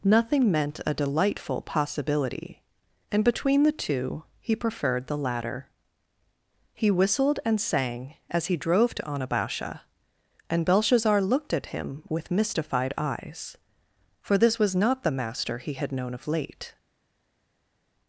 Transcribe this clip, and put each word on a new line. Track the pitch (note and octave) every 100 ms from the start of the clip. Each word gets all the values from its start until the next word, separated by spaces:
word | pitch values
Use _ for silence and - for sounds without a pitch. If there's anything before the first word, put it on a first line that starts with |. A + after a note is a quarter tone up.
Nothing | G3 A3 A#3 C#4+ A#3+
meant | D#3 D3 -
a | -
delightful | C#3+ C#3+ D3 G3 - - C3
possibility, | - D3 D3 - C#3 D3 C3 - - - _ _ _ _ _
and | G#3
between | G#3+ A#3 C4+ C#4
the | D4+
two | D#4 - C3 C3 D3+ - _
he | -
preferred | A3 A#3 - C3+ B2 C3
the | D3
latter. | C3+ A#2+ A#2 B2+ - _ _ _ _ _ _ _ _ _ _
He | - G#3+
whistled | F3+ G3 - C#4 C#4+
and | A3+ G#3+
sang | - D3 B2 A#2+ C3 - _
as | F3 -
he |
drove | E3 E3 F#3 A#3
to | -
Onabasha, | - C#3+ C3 A#2 G2+ - - - _ _ _ _ _ _ _
and | E3+
Belshazzar | E3 F#3+ G#3+ A#3+ A3 G#3
looked | F#3+ C4+ -
at | - -
him | - C#3 C#3 -
with | D#3+ -
mystified | F3 A3 - D3 B2+ C3 -
eyes, | D3+ - - D#3+ - - _ _ _ _ _ _
for | - G3+
this | A3+ -
was | G#3 F#3
not | A3 C4
the | E3
master | C3+ A#2 A2+ - A#2+
he | -
had | C#3 C#3
known | C3 B2
of | B2 -
late. | D#3+ - - - _ _ _ _ _ _ _ _ _ _ _ _ _